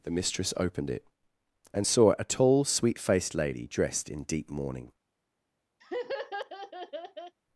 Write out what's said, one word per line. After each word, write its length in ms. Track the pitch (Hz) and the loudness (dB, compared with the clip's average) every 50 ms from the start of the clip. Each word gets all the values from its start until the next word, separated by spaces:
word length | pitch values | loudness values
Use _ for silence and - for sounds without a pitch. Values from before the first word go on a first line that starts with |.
| _ | _
The 80 | 82 | -2
mistress 420 | 85 87 90 - - - 92 - - | -2 -2 -2 -2 -2 -2 -4 -4 -2
opened 320 | - 92 87 - - 71 69 | -2 -2 -2 -2 -4 -4 -4
it, 160 | 62 - _ _ _ _ _ _ _ _ _ _ _ _ _ - - | -6 -8 _ _ _ _ _ _ _ _ _ _ _ _ _ -6 -4
and 140 | 101 101 | -2 -2
saw 280 | - - 123 113 101 - | 2 6 8 8 8 8
a 60 | - 101 | 4 -2
tall, 400 | - - - 131 131 135 139 143 | -6 2 4 6 6 6 4 4
sweet 340 | - - - - 120 - | 0 0 2 2 0 0
faced 360 | - - - 98 92 - - - | 0 2 2 4 4 2 0 -2
lady 320 | 82 76 71 64 60 60 | -2 -2 -2 -2 -6 -10
dressed 420 | - - - 90 67 - - - - | -6 0 0 0 0 0 -6 -6 -6
in 140 | - 76 69 | -10 -10 -6
deep 260 | - 80 78 71 - | -4 -4 -6 -4 -6
mourning. 420 | 73 73 69 67 65 64 60 60 _ _ _ _ _ _ _ _ _ _ _ _ _ _ _ _ _ _ - - - 494 480 - 539 415 - - 392 403 - _ 349 392 392 392 - 359 359 - - 320 339 - _ 311 339 349 _ _ _ _ _ | -8 -6 -6 -6 -6 -8 -12 -16 _ _ _ _ _ _ _ _ _ _ _ _ _ _ _ _ _ _ -14 -10 -8 -8 -6 -6 -8 -8 -8 -10 -10 -10 -10 _ -14 -16 -16 -14 -14 -14 -14 -12 -12 -14 -14 -14 _ -16 -16 -16 _ _ _ _ _